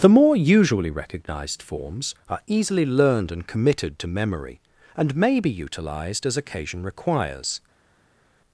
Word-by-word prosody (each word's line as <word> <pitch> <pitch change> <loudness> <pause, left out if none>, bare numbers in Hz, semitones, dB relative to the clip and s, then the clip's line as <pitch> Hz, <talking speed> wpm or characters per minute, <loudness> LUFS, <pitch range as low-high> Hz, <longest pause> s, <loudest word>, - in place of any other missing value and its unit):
The 190 - +10
more 290 +7 +9
usually 160 - +5
recognized 75 0 -8
forms 135 +9 -7
are - - -6
easily 195 -6 +1
learned 130 - +3
and 85 +1 -9
committed 110 - 0
to - - -6
memory 95 -5 -5 0.4
and 155 -4 0
may 235 +9 +4
be 165 -10 0
utilized 80 - -7
as 135 +1 0
occasion 90 - -6
requires. 80 -7 -3
115 Hz, 135 wpm, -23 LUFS, -, 0.4 s, The